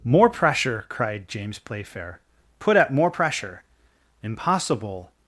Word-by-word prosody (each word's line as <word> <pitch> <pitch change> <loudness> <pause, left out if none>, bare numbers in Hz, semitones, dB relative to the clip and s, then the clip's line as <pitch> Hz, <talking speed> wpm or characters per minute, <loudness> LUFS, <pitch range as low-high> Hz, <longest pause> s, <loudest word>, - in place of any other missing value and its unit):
"More 205 - +6
pressure!" 125 - 0
cried 105 -3 -5
James 105 0 -9
Playfair; 105 0 -12 0.4
"put 215 -1 +4
at 135 - +5
more 165 +5 +3
pressure!" 175 - -3 0.6
"Impossible!" 110 - -3
110 Hz, 115 wpm, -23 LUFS, 105-175 Hz, 0.6 s, More